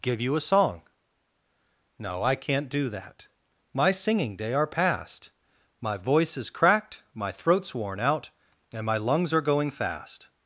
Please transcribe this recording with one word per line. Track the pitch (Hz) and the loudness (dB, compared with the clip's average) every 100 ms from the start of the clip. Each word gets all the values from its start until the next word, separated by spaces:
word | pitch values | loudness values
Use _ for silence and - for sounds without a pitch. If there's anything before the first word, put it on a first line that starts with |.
Give | 123 117 | -2 -2
you | 123 | 0
a | 151 | 0
song? | - 196 160 85 _ _ _ _ _ _ _ _ _ _ _ _ | 2 4 4 -2 _ _ _ _ _ _ _ _ _ _ _ _
No, | 104 90 | -8 -2
I | 113 | 0
can't | 135 - 139 139 | 0 0 -2 0
do | 143 135 | -2 -2
that; | 101 - - - _ _ _ _ | -4 -12 -20 -20 _ _ _ _
my | 131 160 | 0 2
singing | 190 - 220 123 | 2 0 0 0
day | 98 107 | -2 -2
are | 123 | 0
past; | 151 - 180 104 - - - _ _ _ _ _ | 0 2 0 0 -6 -16 -18 _ _ _ _ _
My | 110 | -6
voice | 101 92 151 165 139 | -4 2 2 2 -4
is | 110 | -8
cracked, | - 170 214 - - _ | 4 4 4 0 -20 _
my | 113 98 | -6 -6
throat's | - 160 185 180 | -2 2 2 0
worn | 123 101 95 | -6 -6 0
out, | 123 151 - _ _ _ _ | 0 0 -6 _ _ _ _
and | 113 | -6
my | 110 110 | 0 0
lungs | 110 156 170 | 2 2 2
are | 160 | 0
going | 143 147 147 | 2 2 0
fast. | - 98 78 - - - _ | -2 -4 -4 -12 -16 -20 _